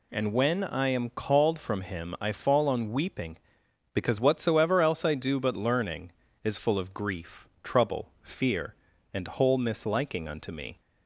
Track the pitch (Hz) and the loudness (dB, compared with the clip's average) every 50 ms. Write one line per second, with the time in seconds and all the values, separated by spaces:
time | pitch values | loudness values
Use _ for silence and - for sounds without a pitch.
0 | _ _ - 104 107 104 104 123 135 147 170 196 196 - - 131 135 131 131 123 | _ _ -4 -2 -2 0 2 4 4 4 2 0 -2 -2 0 0 0 2 2 0
1 | 120 120 _ - - - 143 143 151 160 160 160 - - 110 95 92 - 95 85 | -2 -4 _ -8 0 4 6 6 6 4 2 -2 -4 -4 -2 -2 -2 -6 -6 -6
2 | 85 87 85 - 104 107 104 - - 139 139 147 151 143 131 120 113 107 110 135 | -6 -6 -6 -4 -4 -4 -4 -2 2 4 4 4 4 2 0 0 -2 -2 -4 -4
3 | 165 190 _ - 87 80 82 - _ _ _ _ _ _ _ _ _ _ _ - | -4 -4 _ -8 -8 -8 -10 -14 _ _ _ _ _ _ _ _ _ _ _ 0
4 | - - 113 104 117 139 165 - - 175 160 156 160 165 185 185 165 156 160 - | 0 0 0 4 4 2 2 4 0 2 4 4 4 4 4 4 4 2 2 0
5 | - 160 151 135 123 131 139 135 131 131 110 90 101 117 123 123 113 92 80 78 | 0 0 0 0 0 0 0 0 0 -2 -2 0 0 2 2 2 0 -2 -4 -8
6 | 85 92 _ _ _ _ _ _ _ 107 104 - - 117 104 98 92 95 95 - | -10 -16 _ _ _ _ _ _ _ -4 -4 0 0 0 0 0 -2 -4 -6 -6
7 | 104 104 95 85 82 - - - - _ _ _ - - - 127 117 104 - - | -4 -4 -4 -6 -10 -14 -20 -20 -20 _ _ _ -14 0 2 2 4 4 0 -6
8 | - - _ _ _ - - - 135 131 101 87 76 - - _ _ _ _ _ | -6 -10 _ _ _ -18 -4 -2 0 0 0 -2 -4 -6 -12 _ _ _ _ _
9 | _ _ - 98 90 - - - 135 131 131 131 123 117 107 - - 110 104 120 | _ _ -8 -6 -6 -6 0 2 2 4 4 2 0 -2 -2 -2 -2 -2 -2 -2
10 | 147 - - 90 80 76 76 78 - - 85 76 69 55 - _ _ _ _ _ | -2 -4 -6 -8 -6 -6 -10 -10 -10 -10 -10 -10 -10 -12 -14 _ _ _ _ _
11 | _ | _